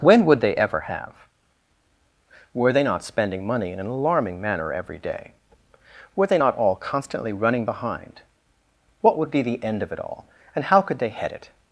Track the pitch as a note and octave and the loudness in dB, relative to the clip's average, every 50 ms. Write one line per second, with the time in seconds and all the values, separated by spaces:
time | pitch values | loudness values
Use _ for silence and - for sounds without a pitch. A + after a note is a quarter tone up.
0 | C#3 E3 G#3+ A#3+ G3 D#3+ D3 B2 A2+ G#2 - - G#2+ G2+ - D#2 - - F2+ E2 | 8 8 8 8 8 6 4 4 4 0 2 2 0 0 0 -6 -6 -6 -8 -10
1 | - - - - - _ _ _ _ _ _ _ _ _ _ _ _ _ _ _ | -10 -12 -18 -20 -20 _ _ _ _ _ _ _ _ _ _ _ _ _ _ _
2 | _ _ _ _ _ _ _ - _ _ _ B2 A#2+ B2+ B2+ C#3 C#3+ B2+ F#2 F2 | _ _ _ _ _ _ _ -20 _ _ _ 2 2 4 4 4 2 2 0 -2
3 | - - - - G#2+ G2 F#2+ F#2+ F#2+ G#2 B2 A#2+ G2+ F2+ F2+ F#2+ F#2+ G#2+ B2+ C3 | -4 -4 -2 -2 -2 -2 -2 -6 -4 -2 -2 -2 -2 -4 -6 -8 -8 -6 -6 -2
4 | C#3 D#3 F3 D#3+ A#2+ F#2+ F2+ F2+ G2+ G#2+ G2+ E2+ D#2+ D#2 C2+ F2 F2+ - E2 E2 | -2 0 0 0 0 -2 -6 -6 -4 -4 -4 -2 -4 -4 -6 -6 -8 -10 -14 -10
5 | - E2+ - - - - _ _ _ _ _ _ _ _ _ _ _ - - - | -8 -8 -8 -8 -10 -16 _ _ _ _ _ _ _ _ _ _ _ -20 -20 -20
6 | - _ _ G3 G3 G3 G3 E3 C#3 B2+ - - A2+ G2 F#2 - - - - C#3 | -20 _ _ -2 2 2 4 4 4 2 2 2 0 0 0 0 -6 -6 -6 -6
7 | - - - - - A2+ G2+ G2 A2 A2+ B2 B2 A2+ A#2 G#2+ - B2 A2+ F2+ E2+ | -4 -6 -8 -6 -6 -6 -4 0 0 0 0 0 -2 -4 -6 -6 -6 -6 -6 -8
8 | F2 - - - _ _ _ _ _ _ _ _ _ _ _ _ _ _ _ _ | -10 -18 -20 -20 _ _ _ _ _ _ _ _ _ _ _ _ _ _ _ _
9 | - A#3 F3+ D#3 D#3 D3+ - C#3+ B2 A#2+ A#2 - - A2 G#2+ G2+ G2 D#2+ - - | 2 2 4 2 -4 0 0 0 0 0 -4 -4 -4 -4 -4 -4 -4 -6 -6 -10
10 | - - - - - _ _ _ _ - _ D#3 C#3 - F#3+ G3 F#3 - D#3+ B2 | -10 -12 -12 -16 -18 _ _ _ _ -8 _ -6 0 4 4 4 4 2 -4 -4
11 | B2 A2 - - - E2 - - - - _ _ _ _ | -4 -6 -4 -6 -8 -8 -8 -10 -18 -20 _ _ _ _